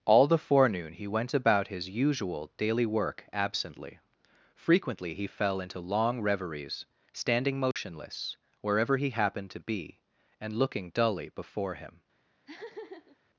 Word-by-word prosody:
All 110 +5 +9
the 165 +3 +5
forenoon 115 - +4
he 100 +5 -9
went 110 +4 -1
about 105 -8 +4
his 95 -3 -6
usual 100 - -1
daily 115 +2 +2
work 110 -1 -2
absently. - - -3 0.6
Frequently 125 - +2
he 100 +3 -4
fell 100 -1 -1
into 95 0 -7
long 110 +7 0
reveries, 90 -9 -2 0.3
standing 130 +3 +1
motionless 130 - -4 0.2
wherever 110 +6 +3
he 140 +1 0
happened 100 -4 -1
to - - -10
be, 100 -9 -6 0.4
and 110 0 -6
looking 110 -7 -1
dully 115 -1 +1
before - - -5
him. - - -15
105 Hz, 130 wpm, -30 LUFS, 95-125 Hz, 0.6 s, All